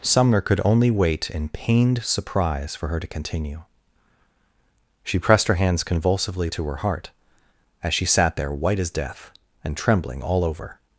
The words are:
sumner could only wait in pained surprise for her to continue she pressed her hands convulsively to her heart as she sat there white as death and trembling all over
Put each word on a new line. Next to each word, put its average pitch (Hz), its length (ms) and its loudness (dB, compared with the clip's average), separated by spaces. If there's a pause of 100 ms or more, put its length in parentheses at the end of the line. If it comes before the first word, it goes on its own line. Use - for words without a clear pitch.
sumner 123 400 4
could - 240 0
only 117 240 4
wait 90 400 2
in 76 200 -4
pained 120 540 2
surprise 80 720 -2
for - 120 -6
her 80 120 -2
to 76 80 -8
continue 78 560 -6 (1400)
she - 160 -2
pressed 107 280 4
her 98 80 2
hands 87 280 2
convulsively 90 680 -2
to 80 160 -6
her 71 120 -6
heart 98 320 -6 (760)
as 82 100 -2
she 90 120 -2
sat 85 300 2
there 71 160 -4
white 85 280 -2
as 87 100 -4
death - 400 -8 (340)
and 76 120 -4
trembling 80 460 0
all 90 220 0
over 80 360 -6 (180)